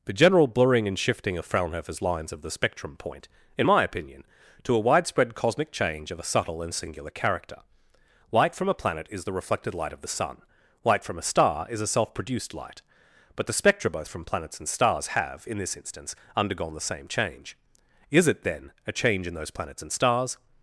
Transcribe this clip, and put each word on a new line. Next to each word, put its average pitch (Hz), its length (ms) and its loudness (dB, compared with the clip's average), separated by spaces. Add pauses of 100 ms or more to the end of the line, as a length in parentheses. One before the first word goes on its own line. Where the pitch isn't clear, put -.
"The - 80 -6
general 160 340 8
blurring 123 400 4
and 95 100 0
shifting 101 400 0
of 82 80 -6
Fraunhofer's 85 560 -2
lines 87 320 -2
of 78 80 -12
the 80 100 -8
spectrum - 460 -4
point, 71 300 -12 (280)
in 120 120 2
my 180 180 4
opinion, 76 420 -8 (380)
to 123 120 2
a 107 100 2
widespread 131 500 4
cosmic 120 380 -2
change 78 380 -4
of 82 100 -8
a - 80 -10
subtle 85 320 -2
and 85 120 -6
singular 78 380 -10
character. - 460 -2 (760)
Light 135 240 4
from 190 140 -2
a 190 60 0
planet 80 340 -4
is 95 160 -8
the 98 80 -4
reflected 95 420 -4
light 78 180 -6
of 73 80 -16
the - 60 -12
sun. 69 340 -6 (440)
Light 104 180 4
from 90 160 -10
a 80 40 -10
star 90 460 2
is 113 120 -6
a 107 60 -2
self 113 260 0
produced 117 400 -6
light. - 280 -14 (540)
But - 120 -4
the 113 60 -4
spectra - 380 4
both 78 160 -8
from 85 180 -10
planets 82 340 -6
and 76 100 -8
stars 95 380 2
have, 71 400 -4
in 110 100 -6
this 95 180 -4
instance, - 400 -14 (200)
undergone 92 400 -2
the 78 60 -8
same 71 260 -8
change. 87 500 -6 (540)
Is 165 160 6
it, 110 160 0
then, 71 280 -4 (160)
a 107 60 -6
change 95 340 0
in 85 80 -6
those 78 160 -8
planets - 300 -8
and 78 100 -12
stars? 123 460 0 (260)